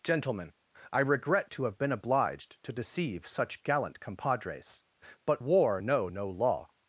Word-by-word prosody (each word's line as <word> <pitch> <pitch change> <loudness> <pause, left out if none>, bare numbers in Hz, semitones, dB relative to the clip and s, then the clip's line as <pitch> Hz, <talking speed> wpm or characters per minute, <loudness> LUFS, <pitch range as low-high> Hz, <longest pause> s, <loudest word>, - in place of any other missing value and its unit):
Gentlemen, 130 - -1 0.4
I - - +4
regret 145 +8 +3
to 135 - -3
have 105 -5 -3
been 140 +3 0
obliged 130 +1 0
to 135 - -8
deceive 120 - -4
such - - -2
gallant - - 0
compadres; - - -4 0.4
but 150 -5 +2
war 135 - +5
know 130 0 +2
no 95 +3 -6
law.' 90 - 0
130 Hz, 150 wpm, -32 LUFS, 100-145 Hz, 0.4 s, war